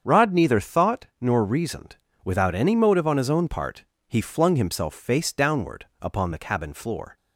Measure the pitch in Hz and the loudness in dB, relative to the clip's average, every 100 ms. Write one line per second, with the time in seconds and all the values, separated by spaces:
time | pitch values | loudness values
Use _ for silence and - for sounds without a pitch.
0 | - 180 226 175 165 110 - 165 190 247 | 4 4 4 4 4 2 2 0 0 -2
1 | - _ 123 120 101 135 170 - - - | -12 _ 0 2 2 -2 -4 -8 -16 -20
2 | _ _ 95 92 92 87 151 226 220 180 | _ _ -4 0 0 2 2 4 2 2
3 | 156 143 127 160 170 - 69 - _ _ | 2 0 0 0 -2 -4 -8 -10 _ _
4 | _ 117 - - 170 160 90 - 80 - | _ -4 -2 2 2 4 0 -2 -6 -6
5 | - 131 - - 143 151 90 - - _ | -4 -2 -2 -2 -2 -2 -6 -12 -20 _
6 | 92 101 90 78 - 98 76 71 113 95 | -8 -4 -4 -6 -6 -6 -6 -10 -8 -8
7 | - - _ | -10 -20 _